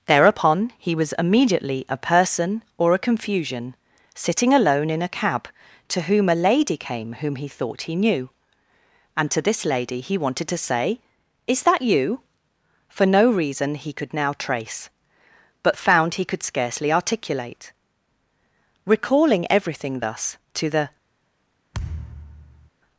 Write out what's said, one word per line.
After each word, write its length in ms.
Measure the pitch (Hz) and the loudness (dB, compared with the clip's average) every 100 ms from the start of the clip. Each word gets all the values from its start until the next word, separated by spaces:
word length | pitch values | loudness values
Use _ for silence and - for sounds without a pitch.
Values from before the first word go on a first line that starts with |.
| - | 4
Thereupon 640 | 147 175 - 160 165 233 _ | 6 6 6 2 2 -2 _
he 180 | 180 | -4
was 180 | 160 151 | -2 -2
immediately 720 | - 170 220 262 180 135 135 - | 0 2 4 4 2 -2 -6 -6
a 100 | 135 | -8
person, 640 | - 175 185 - 175 220 _ _ | 2 4 4 0 -2 -4 _ _
or 160 | 170 | 2
a 120 | 185 | 2
confusion, 720 | - 226 - 196 135 127 123 - _ _ _ | 0 -2 -2 -4 -4 -8 -8 -14 _ _ _
sitting 380 | - - - 247 | -6 -4 0 4
alone 360 | 277 175 143 156 | 4 4 2 0
in 120 | 160 | -4
a 80 | 175 | -6
cab, 380 | - 202 127 - _ - - _ | -4 -2 -2 -8 _ -20 -20 _
to 120 | 190 | -6
whom 280 | 156 208 190 | 0 2 4
a 60 | |
lady 420 | 170 180 269 302 160 | 4 4 2 0 -4
came 360 | - 117 113 | -6 -8 -8
whom 220 | 120 147 | -6 -6
he 120 | 135 143 | -6 -10
thought 360 | - 120 107 | -6 -6 -6
he 120 | - | -6
knew, 340 | 165 220 151 127 _ _ _ _ _ _ _ _ | 0 0 0 -4 _ _ _ _ _ _ _ _
and 140 | - 151 | -4 -2
to 100 | 156 | 0
this 240 | 170 220 | -2 -2
lady 360 | 165 131 123 127 | -2 -2 -4 -8
he 160 | - 196 | -4 -2
wanted 300 | 135 127 165 | -2 -4 -6
to 100 | 175 | -6
say, 440 | - 123 139 240 _ _ _ _ - | -2 -2 -2 -4 _ _ _ _ -4
"Is 160 | 254 | 0
that 180 | - 359 | 2 2
you?" 420 | 247 156 135 247 _ _ _ _ _ _ _ | 2 2 2 -4 _ _ _ _ _ _ _
for 180 | - | 0
no 260 | 190 196 240 | 4 6 4
reason 440 | 202 147 135 143 | 2 -2 -2 -4
he 180 | 147 156 | -4 -8
could 200 | - 147 | -10 -8
now 200 | 156 143 | -4 -4
trace, 560 | 143 - 123 110 - - _ _ _ _ _ _ _ | -4 -4 -4 -6 -14 -14 _ _ _ _ _ _ _
but 140 | 175 - | 0 2
found 380 | - 175 170 | 4 4 4
he 100 | 180 | -2
could 180 | 185 180 | -4 -4
scarcely 500 | - 139 123 - 147 | -4 -4 -4 -2 0
articulate. 800 | 165 - 220 - 139 120 - - _ _ _ _ _ _ _ _ _ _ _ - | 0 0 -6 -4 -6 -6 -14 -20 _ _ _ _ _ _ _ _ _ _ _ 0
Recalling 640 | 214 - 277 311 196 170 | 0 2 2 4 2 2
everything 500 | 202 175 143 139 131 | 0 0 -6 -6 -4
thus, 380 | 113 113 - - _ | -6 -6 -10 -12 _
to 160 | - 156 | -6 -2
the 220 | 156 143 _ _ _ _ _ _ _ _ - - - - - - - - _ _ _ _ | 0 -2 _ _ _ _ _ _ _ _ -10 -8 -10 -12 -16 -20 -20 -20 _ _ _ _